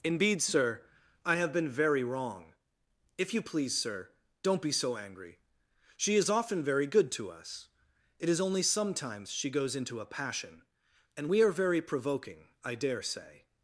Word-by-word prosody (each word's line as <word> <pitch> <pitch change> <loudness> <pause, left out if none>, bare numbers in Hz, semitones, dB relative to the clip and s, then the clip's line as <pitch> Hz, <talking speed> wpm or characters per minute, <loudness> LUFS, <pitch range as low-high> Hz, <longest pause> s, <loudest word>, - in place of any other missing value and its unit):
"Indeed, 180 +3 +3
sir, 115 -4 +3 0.4
I 170 -1 +4
have 175 0 0
been 170 -3 +1
very 145 0 +3
wrong; 120 - -6 0.6
if 185 +2 -2
you 225 - +1
please, 150 -8 -1
sir, - - -3 0.3
don't 190 -1 +2
be 150 - -2
so 130 -4 +1
angry. 95 -4 -13 0.6
She 205 +1 +2
is 200 -2 +5
often 210 -5 +1
very 140 0 +2
good 140 - +4
to - - -5
us; - - -12 0.5
it 165 - -6
is 170 +1 +3
only 190 0 +1
sometimes 145 - 0
she 140 - -2
goes 135 -1 -1
into 125 -3 -5
a 105 - -9
passion; 80 -4 -6 0.5
and 145 +1 -6
we 205 +5 +6
are 215 -3 +7
very 180 -2 +2
provoking, 135 - -5 0.2
I 120 -1 -4
dare 130 0 -2
say. - - -7
145 Hz, 170 wpm, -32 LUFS, 125-185 Hz, 0.6 s, are